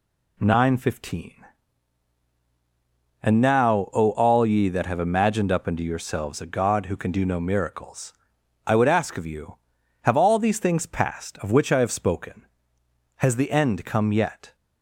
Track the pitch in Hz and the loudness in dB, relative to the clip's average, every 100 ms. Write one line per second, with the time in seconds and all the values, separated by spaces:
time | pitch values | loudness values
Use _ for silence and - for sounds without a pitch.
0 | _ _ _ _ 104 113 131 127 123 - | _ _ _ _ 2 4 4 2 -2 -6
1 | - 87 - _ - _ _ _ _ _ | -10 -10 -12 _ -20 _ _ _ _ _
2 | _ _ _ _ _ _ _ _ _ _ | _ _ _ _ _ _ _ _ _ _
3 | _ _ 113 110 131 139 120 104 95 113 | _ _ 2 4 4 4 4 2 0 2
4 | 110 113 117 117 113 107 98 90 90 87 | 2 4 4 4 4 2 2 0 -4 -4
5 | 85 90 104 107 98 90 - 85 82 82 | 0 2 2 2 0 0 -2 -4 -4 -6
6 | - 85 76 73 82 95 95 104 92 101 | -6 -6 -6 -10 -10 -2 0 0 -4 -6
7 | 95 92 92 87 87 101 85 - 80 - | -4 -2 -2 -2 -2 -2 -2 -8 -16 -18
8 | - _ _ _ _ _ - 110 123 175 | -18 _ _ _ _ _ 0 2 4 2
9 | - - 82 78 80 - _ _ _ _ | -2 -10 -10 -10 -14 -20 _ _ _ _
10 | - 123 190 220 226 202 180 165 - - | 0 4 2 2 0 0 -2 -2 -4 -4
11 | 98 - - - 101 123 151 139 120 - | -4 -4 -18 -12 0 0 2 0 0 -2
12 | 101 82 - - _ _ _ _ _ _ | -4 -4 -10 -20 _ _ _ _ _ _
13 | _ _ 135 120 143 147 143 92 - 113 | _ _ -2 0 0 0 0 -2 -4 -2
14 | 107 107 104 - - _ _ _ | 0 0 -2 -6 -20 _ _ _